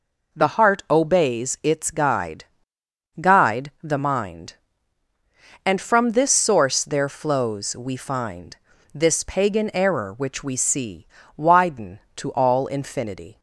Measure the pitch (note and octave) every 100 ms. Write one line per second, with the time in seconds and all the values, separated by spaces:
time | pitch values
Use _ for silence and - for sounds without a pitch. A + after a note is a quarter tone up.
0 | _ _ _ D#3 D#3 - G#3+ G3 _ D3+
1 | D#3 F3+ C#3+ A#2 C3 - D3+ D#3 - E3
2 | C#3+ A2 E2+ D#2 - _ _ _ _ _
3 | _ - F3 F#3+ C3 A2 C#3+ _ D#3 C#3+
4 | C#3+ C3 G2 E2+ F2 - _ _ _ _
5 | _ _ _ _ _ - - F#3+ - A#3
6 | A#3+ A3 C4+ - - F#3+ C3+ - - D3
7 | C#3 - D#3 C#3 A#2+ G#2 - A2+ B2 B2+
8 | - C3 A2+ F2 F2 - _ _ _ D3
9 | D#3+ - - - G#3 G#3 G#3+ F3+ F#3+ D3
10 | G2 A2+ C3+ - C#3+ B2+ - D3 A#2 E2
11 | _ - - - D#3 F3+ F3+ C3 G2 F#2+
12 | _ - C#3+ - C3 B2+ C3+ C#3 C3+ -
13 | A2 F2+ E2+ _